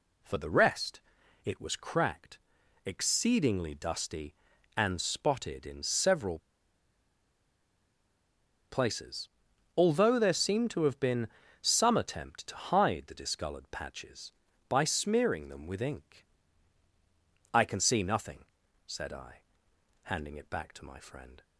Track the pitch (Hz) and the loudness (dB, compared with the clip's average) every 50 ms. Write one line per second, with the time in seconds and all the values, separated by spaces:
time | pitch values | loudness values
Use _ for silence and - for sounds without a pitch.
0 | _ _ _ _ _ - - 90 - 76 90 156 220 160 - - - - - - | _ _ _ _ _ -6 -4 -4 -4 0 4 4 4 4 2 -2 -10 -10 -12 -18
1 | _ _ _ _ _ _ _ _ _ - - - 113 - - - - - - 165 | _ _ _ _ _ _ _ _ _ -6 -6 -6 -6 -8 -8 -8 -8 -2 0 2
2 | 160 113 - - - - - - _ _ _ _ _ _ _ _ _ 98 90 - | 2 2 -2 -6 -16 -20 -20 -20 _ _ _ _ _ _ _ _ _ -8 -6 -2
3 | - - - - - 226 247 233 151 123 101 92 85 78 73 71 - 82 82 - | 0 0 0 2 2 4 4 4 4 2 2 2 -2 -4 -6 -4 -4 -2 -2 -2
4 | - - - 78 76 73 _ _ _ _ _ _ _ _ _ 117 107 95 90 87 | -4 -6 -6 -8 -8 -10 _ _ _ _ _ _ _ _ _ 2 2 2 2 -2
5 | - - - - - 151 139 120 - 87 69 64 - 73 69 71 71 - - - | -2 -4 -6 0 2 2 2 2 -2 -8 -10 -8 -12 -12 -12 -8 -6 -2 -2 2
6 | - 190 190 156 110 92 82 78 _ _ _ _ _ _ _ _ _ _ _ _ | 4 4 4 4 2 -4 -4 -4 _ _ _ _ _ _ _ _ _ _ _ _
7 | _ _ _ _ _ _ _ _ _ _ _ _ _ _ _ _ _ _ _ _ | _ _ _ _ _ _ _ _ _ _ _ _ _ _ _ _ _ _ _ _
8 | _ _ _ _ _ _ _ _ _ _ _ _ _ _ - - 127 110 - - | _ _ _ _ _ _ _ _ _ _ _ _ _ _ 0 0 0 0 0 -4
9 | 64 60 - - - - _ _ _ _ _ _ _ _ _ - 175 175 147 156 | -10 -12 -12 -12 -12 -14 _ _ _ _ _ _ _ _ _ 4 4 4 6 6
10 | 202 233 254 247 - 190 160 - - - 196 220 240 220 - 170 160 143 123 _ | 4 4 6 4 4 2 2 2 0 0 2 0 0 0 0 2 2 2 2 _
11 | 135 127 123 120 117 - - - - - - _ - - - - 220 240 233 147 | 0 0 2 0 -2 -4 -8 -20 -20 -20 -20 _ -2 0 2 4 4 4 4 4
12 | - - - 82 69 67 - - - - - - - - 170 190 208 143 92 71 | 0 -2 -8 -10 -10 -10 -14 -16 -14 -14 -14 -12 -2 2 4 6 6 4 2 -2
13 | 65 - - - 69 - - - 87 76 73 69 69 _ - - 76 69 _ - | -6 -12 -14 -10 -6 -6 -6 -4 -4 -6 -6 -8 -12 _ -10 -10 -10 -10 _ -14
14 | - - - - - - _ _ _ _ _ _ _ _ 120 131 156 151 - - | -16 -16 -16 -18 -18 -18 _ _ _ _ _ _ _ _ 2 2 2 2 0 0
15 | - 202 214 240 247 214 98 80 73 69 69 69 76 85 95 95 120 143 139 - | 0 2 2 4 4 2 0 -2 -6 -10 -12 -12 -6 -6 -4 -4 -2 -4 -4 -8
16 | _ _ - - _ _ _ _ _ _ _ _ _ _ _ _ _ _ _ _ | _ _ -20 -20 _ _ _ _ _ _ _ _ _ _ _ _ _ _ _ _
17 | _ _ _ _ _ _ _ _ _ _ - 117 110 - - 98 - - 127 110 | _ _ _ _ _ _ _ _ _ _ 2 2 2 4 0 -2 0 2 2 2
18 | 92 90 110 - - - 69 - - _ _ _ _ _ _ _ _ - - - | 2 0 -2 -2 -2 -6 -16 -16 -20 _ _ _ _ _ _ _ _ -14 -10 -10
19 | 76 69 73 67 65 62 - - _ _ _ _ _ _ _ _ _ _ _ _ | -8 -10 -10 -12 -14 -16 -20 -20 _ _ _ _ _ _ _ _ _ _ _ _
20 | _ - 98 82 73 73 73 73 71 _ - 85 78 - - - - 69 67 71 | _ -6 -6 -6 -6 -8 -12 -14 -10 _ -6 -6 -6 -8 -14 -18 -18 -16 -18 -18
21 | - - - 67 64 62 - - _ _ _ | -18 -18 -18 -18 -18 -20 -20 -20 _ _ _